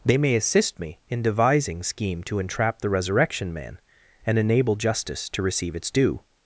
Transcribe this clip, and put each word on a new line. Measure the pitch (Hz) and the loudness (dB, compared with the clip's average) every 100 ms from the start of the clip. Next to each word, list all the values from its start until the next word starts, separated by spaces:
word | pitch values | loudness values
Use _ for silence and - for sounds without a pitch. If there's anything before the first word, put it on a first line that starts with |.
"They | 120 131 | 4 4
may | 147 | 4
assist | 117 - 196 214 - | 2 4 2 0 -6
me | 82 - _ | -12 -12 _
in | 120 | -2
devising | 113 104 117 147 135 85 | 0 4 4 4 0 -6
scheme | 90 - 101 85 | -8 -4 -4 -4
to | - 104 | -4 -4
entrap | 92 - 110 - | -4 -2 -2 -2
the | 104 | -2
Resurrection | 95 90 104 131 - 92 | 0 2 2 0 -2 -6
Man, | 82 62 62 _ _ _ _ | -6 -10 -16 _ _ _ _
and | - 110 | 0 2
enable | 110 120 123 | 4 4 2
justice | 104 110 110 - 69 - | 2 0 -2 -6 -10 -8
to | - | -2
receive | 95 - 87 | -2 -2 -4
its | 80 - | -6 -2
due." | 135 120 62 _ _ | 2 2 0 _ _